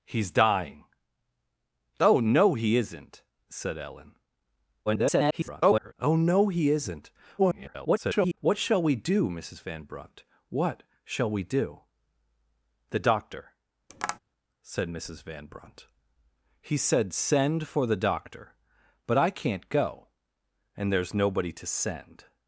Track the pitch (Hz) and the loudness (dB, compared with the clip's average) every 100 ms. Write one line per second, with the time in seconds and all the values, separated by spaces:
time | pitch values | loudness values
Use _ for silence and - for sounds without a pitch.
0 | _ 117 95 101 110 98 80 73 - _ | _ -2 2 4 4 4 -2 -12 -20 _
1 | _ _ _ _ _ _ _ _ _ _ | _ _ _ _ _ _ _ _ _ _
2 | 190 160 110 135 202 123 113 120 107 76 | 4 6 6 6 6 4 2 2 0 -8
3 | 76 - _ _ _ - 92 80 71 69 | -16 -20 _ _ _ -8 -8 -6 -10 -14
4 | - _ _ _ _ _ _ _ 107 104 | -20 _ _ _ _ _ _ _ -4 0
5 | 120 156 147 - - - 185 214 - - | 2 2 2 0 -6 0 2 2 -4 -4
6 | 135 165 165 185 208 170 143 151 113 78 | 0 2 2 2 2 0 0 0 -2 -10
7 | - _ - - 190 - - - 147 208 | -14 _ -20 0 0 0 -10 -8 -2 0
8 | 208 214 185 - 156 202 - 202 160 127 | 0 0 0 0 0 0 0 0 2 0
9 | - 208 113 85 - - - 80 73 71 | 0 0 0 -4 -12 -12 -10 -10 -10 -14
10 | 76 - _ _ _ 127 170 - _ _ | -14 -20 _ _ _ -4 -4 -6 _ _
11 | - - 113 104 90 135 104 71 _ _ | -10 -4 -2 -2 0 -2 -2 -8 _ _
12 | _ _ _ _ _ _ _ _ _ 107 | _ _ _ _ _ _ _ _ _ 0
13 | 120 110 - - - _ _ _ _ - | 2 0 -4 -16 -16 _ _ _ _ -8
14 | - - _ _ _ _ - - 87 82 | -8 -8 _ _ _ _ -8 -6 -4 -6
15 | - 80 - 78 73 - - - - _ | -10 -14 -12 -14 -14 -18 -20 -20 -20 _
16 | _ _ _ _ _ _ - 147 - 139 | _ _ _ _ _ _ -4 -2 2 0
17 | 101 - - 143 139 160 156 151 123 98 | 0 -4 0 2 2 0 -2 -2 0 2
18 | 101 82 - - - _ _ _ _ _ | 0 -2 -8 -18 -20 _ _ _ _ _
19 | - 117 175 - 135 95 - 147 95 - | 0 2 2 0 -4 -4 -2 -2 -2 -6
20 | _ _ _ _ _ _ _ - 98 95 | _ _ _ _ _ _ _ -6 0 0
21 | 90 101 101 95 90 - - - 104 78 | 0 2 2 2 -4 -6 -8 -6 -6 -6
22 | - - - _ | -14 -20 -20 _